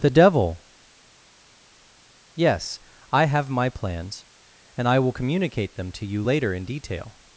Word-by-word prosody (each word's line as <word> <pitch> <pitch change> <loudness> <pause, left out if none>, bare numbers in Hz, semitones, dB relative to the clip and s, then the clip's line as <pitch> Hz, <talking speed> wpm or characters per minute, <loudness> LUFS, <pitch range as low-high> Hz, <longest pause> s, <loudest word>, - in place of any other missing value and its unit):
"The 145 - +6
devil!" 145 - +6 1.7
"Yes, - - +1 0.3
I 160 - +6
have 145 -1 +1
my 125 -1 0
plans, 95 -3 -8 0.5
and 120 0 -1
I 130 +2 +6
will 130 -1 +2
communicate 130 - -3
them 90 -1 -8
to 100 +3 -9
you 105 +1 -4
later 125 -2 +1
in 90 0 -7
detail. 135 +4 -9
125 Hz, 140 wpm, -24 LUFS, 95-145 Hz, 1.7 s, The